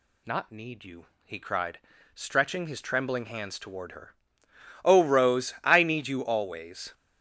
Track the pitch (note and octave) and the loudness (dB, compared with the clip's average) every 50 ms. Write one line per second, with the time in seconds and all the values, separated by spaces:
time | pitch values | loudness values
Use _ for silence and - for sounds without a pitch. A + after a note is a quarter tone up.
0 | _ _ _ _ _ A#2 A#2+ F3 - _ A2 G#2+ A2 B2 B2 G2+ - F#2+ F2 E2+ | _ _ _ _ _ -6 -6 -6 -6 _ -16 -14 -14 -14 -14 -16 -16 -18 -18 -18
1 | E2 _ _ _ _ _ - F#2+ - - G#2 F#2 F2 F2 - - _ _ _ _ | -20 _ _ _ _ _ -14 -14 -8 -4 -2 -2 -2 -4 -6 -14 _ _ _ _
2 | _ _ _ - - - - C3+ C#3+ - - F#3 F3 D#3 C#3 - - - B2+ C3 | _ _ _ -16 -14 0 0 0 2 2 -2 -8 -6 -8 -10 -10 -8 -4 -2 -2
3 | C3+ B2+ B2+ B2 A#2 G#2+ A#2 A2 G#2 G2 - - - G2+ F#2+ F#2 F2+ F2 - - | -2 -2 -4 -4 -4 -6 -8 -8 -8 -8 -10 -12 -14 -12 -10 -10 -12 -12 -14 -18
4 | - - _ _ _ _ _ _ _ _ _ - - - - - - F3 F#3+ F#3 | -20 -20 _ _ _ _ _ _ _ _ _ -20 -20 -20 -20 0 6 8 8 8
5 | E3+ C#3+ C#3 C3 B2+ B2+ B2 B2+ B2+ - - - - C3+ E3 F3 E3+ D#3+ D#3+ D#3 | 8 6 6 6 6 6 4 2 -2 -6 -12 -4 2 4 6 6 6 2 -2 -4
6 | C3+ C3 C#3 B2+ C3 - A#2 G#2+ G#2 F#2+ E2+ E2 D#2+ E2+ F#2 - - - - _ | -4 -4 -6 -4 -2 0 -2 -2 -2 -4 -8 -12 -12 -14 -14 -14 -16 -16 -16 _
7 | _ _ _ _ | _ _ _ _